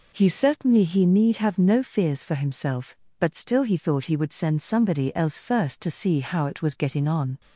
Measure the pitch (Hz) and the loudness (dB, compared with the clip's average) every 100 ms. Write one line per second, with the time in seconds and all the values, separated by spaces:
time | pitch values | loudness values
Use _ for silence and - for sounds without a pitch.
0 | _ - 190 - 277 302 262 233 175 190 | _ 2 2 4 0 2 2 4 4 2
1 | 180 196 226 220 214 190 185 233 262 - | 4 4 2 2 -2 2 2 2 0 -2
2 | 165 139 - 147 139 - 143 127 127 - | 0 -2 -4 -4 -2 -4 -4 -4 -8 -20
3 | - _ 165 - - 247 254 180 - 139 | -20 _ -2 -2 -2 0 0 0 0 -2
4 | 147 151 151 - 160 151 - 226 214 147 | -2 -2 -2 -2 -2 -2 0 0 0 0
5 | 135 - 160 - - 240 147 - - - | -2 -2 -2 -4 -4 -2 -2 -4 -6 -2
6 | 196 151 131 175 143 - 156 - 143 147 | 0 0 -2 -4 -4 -2 -6 -2 -4 -2
7 | 147 160 135 135 _ | -2 -2 -4 -8 _